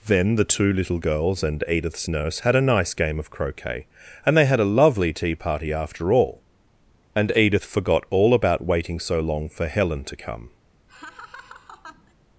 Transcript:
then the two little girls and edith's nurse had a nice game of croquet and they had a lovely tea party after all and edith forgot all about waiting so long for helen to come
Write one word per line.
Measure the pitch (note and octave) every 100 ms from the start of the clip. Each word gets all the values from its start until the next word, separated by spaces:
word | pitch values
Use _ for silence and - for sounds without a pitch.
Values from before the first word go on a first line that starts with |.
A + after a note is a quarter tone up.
then | - F#2+ F#2+
the | A2+
two | G2+ - G2+
little | F#2+ F2+ F2
girls | E2 D2+ E2+ F#2+
and | D#2 D2+ D#2+
edith's | E2+ D#2+ - -
nurse | D#2+ D2+ -
had | A#2+
a | B2+
nice | C3+ A2 E2+
game | - D#2+ D#2
of | -
croquet | - C#2 - - B1 - _ - -
and | - D#3+
they |
had | C3+ C3
a | G2+
lovely | A2 D#3 A2 F2
tea | D#2 F2
party | D#2+ E2+ D2+ D#2
after | D#2 D2+ - E2+
all | B2 E2+ - _ _ _ _ _ _ _
and | G#2+ G#2
edith | A#2 G#2+ F#2+
forgot | - G#2 F2+ E2 -
all | F#2+ A2
about | B2 G2 E2+
waiting | E2 F2 E2+ E2+
so | - E2+
long | D#2+ D2+ D2+
for | - E2
helen | G#2 F#2 D2+
to | C2+
come | - - A1+ A#1 _ _ _ _ - - - - C5 - - - - D#4+ D#4+ _ _ _